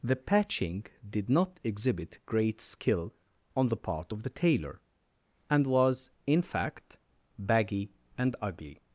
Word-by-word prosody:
The 130 Hz, +2 st, +3 dB
patching 130 Hz, -, +1 dB, 0.2 s
did 105 Hz, 0 st, -3 dB
not 180 Hz, +7 st, +3 dB
exhibit 105 Hz, -6 st, -2 dB
great 110 Hz, 0 st, 0 dB
skill 85 Hz, -7 st, +1 dB, 0.4 s
on 130 Hz, -1 st, +4 dB
the 115 Hz, -, 0 dB
part 80 Hz, -1 st, -5 dB
of 110 Hz, 0 st, -6 dB
the 130 Hz, -, -4 dB
tailor, 130 Hz, -, +1 dB, 0.7 s
and 145 Hz, -1 st, +5 dB
was, 130 Hz, 0 st, +3 dB, 0.2 s
in 155 Hz, +5 st, +5 dB
fact, -, -, -5 dB, 0.4 s
baggy 100 Hz, -1 st, +1 dB, 0.3 s
and 125 Hz, 0 st, +1 dB
ugly. 80 Hz, -10 st, -7 dB
115 Hz, 135 wpm, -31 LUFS, 100-130 Hz, 0.7 s, and